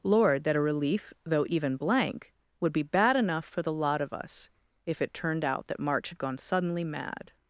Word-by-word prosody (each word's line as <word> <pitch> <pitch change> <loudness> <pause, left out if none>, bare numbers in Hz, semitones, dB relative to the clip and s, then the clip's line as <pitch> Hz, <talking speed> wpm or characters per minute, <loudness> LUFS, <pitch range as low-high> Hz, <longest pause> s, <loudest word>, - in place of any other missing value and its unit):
Lord, 195 -10 +5
that 155 -1 +2
a 150 - +3
relief 150 +6 0
though 155 -3 +2
even 145 -6 0
blank 160 - 0 0.3
would 170 -2 +1
be 155 - +1
bad 200 - +5
enough 165 -11 +1
for 175 - -4
the 160 -2 -2
lot 150 -1 +1
of 145 - -4
us - - -9 0.4
if 165 - -4
it - - -1
turned 160 -1 -2
out 135 -2 -1
that - - -6
March 145 -2 0
had 175 - -16
gone 135 -1 -4
suddenly 175 +1 -1
mad. 155 -2 -7
155 Hz, 210 wpm, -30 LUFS, 145-175 Hz, 0.4 s, Lord